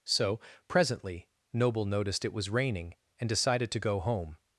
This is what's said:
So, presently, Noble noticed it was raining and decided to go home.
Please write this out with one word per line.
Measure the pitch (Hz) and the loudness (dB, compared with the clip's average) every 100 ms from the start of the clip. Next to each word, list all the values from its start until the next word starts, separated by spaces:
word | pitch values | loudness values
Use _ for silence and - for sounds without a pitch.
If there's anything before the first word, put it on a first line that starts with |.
So, | - - 104 107 - - _ | 0 0 2 0 -6 -20 _
presently, | 180 160 110 95 87 - _ _ | 2 2 0 -6 -8 -12 _ _
Noble | 117 123 110 | 2 2 2
noticed | 101 101 101 - | 0 0 0 -2
it | 110 | -2
was | 107 95 | -4 -2
raining | 113 135 95 85 - _ _ | 0 0 -2 -6 -14 _ _
and | 113 | -2
decided | 107 - 123 120 | 2 2 2 0
to | 117 | -2
go | 107 101 | 0 0
home. | 87 110 80 78 _ | 0 -2 -4 -12 _